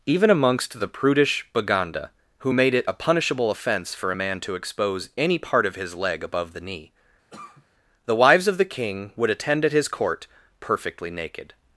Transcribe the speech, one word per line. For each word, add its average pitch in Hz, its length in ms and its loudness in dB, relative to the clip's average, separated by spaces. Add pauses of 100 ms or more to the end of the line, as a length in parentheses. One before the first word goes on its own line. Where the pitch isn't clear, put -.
Even 180 240 4
amongst 127 480 2
the 101 80 -2
prudish 139 640 2
Baganda, 92 560 -2 (300)
who 131 140 -2
made 127 220 4
it 123 120 0
a - 60 -2
punishable 156 580 0
offense 98 460 -4
for 92 160 -2
a 92 100 -2
man 95 200 -2
to 98 140 -6
expose 95 640 -4
any 165 220 0
part 120 260 2
of 92 100 -2
his 90 200 -10
leg 87 280 -2
above 85 300 -4
the 85 80 -12
knee, 85 300 -12 (1120)
the 113 100 0
wives 147 320 6
of 185 120 -2
the 196 60 2
King 104 520 -8
would 110 140 2
attend 147 340 0
at 147 80 0
his 147 160 2
Court - 380 -4 (340)
perfectly - 480 -4
naked. 85 460 -10 (220)